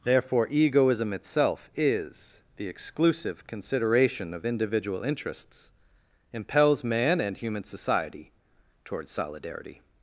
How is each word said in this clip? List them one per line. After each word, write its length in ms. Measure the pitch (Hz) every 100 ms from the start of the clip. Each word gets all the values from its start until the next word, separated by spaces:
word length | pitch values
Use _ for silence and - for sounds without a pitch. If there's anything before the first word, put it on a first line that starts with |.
Therefore, 440 | 123 127 - 123 110
egoism 640 | 147 156 135 131 113 107
itself, 560 | 95 - 151 127 82 -
is, 680 | - 151 107 76 - - - _ -
the 100 | 101
exclusive 800 | - - - 165 160 104 82 -
consideration 840 | 107 - 131 110 117 143 - 85
of 140 | 85
individual 580 | 117 117 107 107 101 92
interests, 680 | 117 147 - 73 - - - _ _ _ _ _ _
impels 500 | 117 104 147 147 147
man 360 | 120 117 131 175
and 180 | 104 95
human 260 | 113 107
society 680 | - 98 - 104 78 76 78 _ _ _ _ _
towards 260 | - 87 76
solidarity. 680 | - 78 78 85 76 - 69 _ _